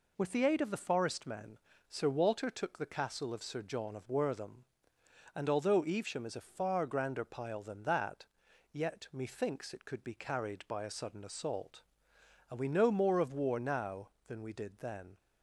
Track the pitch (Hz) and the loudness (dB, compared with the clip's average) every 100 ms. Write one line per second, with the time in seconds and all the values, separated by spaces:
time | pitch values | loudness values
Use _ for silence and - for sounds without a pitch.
0 | _ - 185 247 269 311 254 196 - 180 | _ -2 0 4 4 4 0 -2 2 4
1 | 175 - - 107 110 110 _ _ _ - | 4 0 -6 -8 -8 -18 _ _ _ 0
2 | 151 135 180 226 262 - - - - - | 2 6 4 4 -2 -4 -6 -6 -6 -2
3 | 135 - 131 117 - 123 104 127 107 104 | -2 -2 -4 -4 -6 -8 -4 -4 -4 -8
4 | 98 135 147 110 101 113 _ _ _ _ | -2 2 2 0 -8 -12 _ _ _ _
5 | _ - - - 147 147 170 202 156 202 | _ -20 -12 -4 2 4 6 6 4 -2
6 | - 139 113 117 - - 156 185 147 139 | -2 -4 -6 -8 -12 -4 0 2 2 0
7 | 135 123 113 - 117 107 104 101 107 165 | 0 -2 -4 -6 -6 -6 -6 -6 0 2
8 | 104 - - _ _ - _ 143 160 - | 0 -8 -20 _ _ -20 _ -4 -4 -4
9 | - 135 127 - 247 135 - - - 123 | -12 -6 -6 -2 -2 -2 -8 -12 -8 -8
10 | 120 110 - 135 110 101 - 107 107 - | -8 -10 -4 -2 -2 -6 -4 -4 -4 -6
11 | 110 104 101 - 156 101 - - _ _ | -6 -8 -10 -6 -4 -4 -6 -18 _ _
12 | _ _ - - _ 123 135 160 226 202 | _ _ -20 -20 _ -4 2 6 6 6
13 | 196 180 143 139 135 120 123 139 101 95 | 4 4 2 2 2 2 2 0 0 -6
14 | 101 _ - 117 110 113 104 101 123 101 | -10 _ -10 -8 -8 -6 -8 -6 -8 -8
15 | 92 95 _ _ | -12 -20 _ _